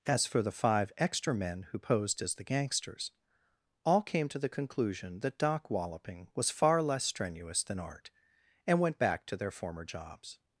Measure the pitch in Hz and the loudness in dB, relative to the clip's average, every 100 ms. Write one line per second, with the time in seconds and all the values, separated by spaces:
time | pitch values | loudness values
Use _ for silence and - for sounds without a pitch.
0 | - 127 - 123 104 - 120 107 101 - | 2 2 2 2 0 2 4 4 2 0
1 | 175 - - 113 90 90 90 104 - 113 | 0 0 0 0 -2 -4 -8 -8 2 2
2 | 104 - 90 - 98 135 139 - - - | 2 -2 -4 -6 -2 -2 0 -4 -4 -10
3 | - _ _ _ _ _ _ _ 160 196 | -10 _ _ _ _ _ _ _ 2 2
4 | 202 170 143 139 139 - 139 - 110 92 | 4 -2 0 -2 -4 -2 -4 0 0 0
5 | 92 90 135 - 151 156 - 101 87 80 | -8 -4 -4 0 0 0 -2 -2 -2 -6
6 | - 90 92 - 120 - 156 165 151 135 | -12 -14 -8 -2 -2 4 6 6 2 0
7 | - - 95 82 85 - - 95 82 - | -2 -4 -6 -6 -4 -4 -2 -4 -4 -10
8 | - _ _ _ _ _ - 175 170 156 | -18 _ _ _ _ _ 2 4 4 4
9 | 110 - - 95 101 - 90 82 82 82 | 2 2 -4 -4 -4 -4 -8 -8 -8 -10
10 | 80 78 - - _ _ | -12 -14 -16 -18 _ _